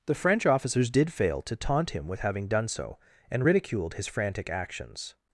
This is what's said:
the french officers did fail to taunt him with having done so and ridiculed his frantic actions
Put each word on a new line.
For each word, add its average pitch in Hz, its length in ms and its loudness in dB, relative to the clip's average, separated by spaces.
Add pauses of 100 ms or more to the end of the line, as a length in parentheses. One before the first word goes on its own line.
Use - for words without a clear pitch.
the 175 80 2
french 196 300 2
officers 131 440 4
did 147 240 4
fail 78 300 0
to - 120 -6
taunt 151 360 0
him 73 160 -4
with 92 140 -6
having 101 260 -2
done 110 200 2
so - 300 -6 (320)
and 123 160 0
ridiculed 117 520 2
his - 120 -6
frantic 101 420 -4
actions 82 680 -8 (180)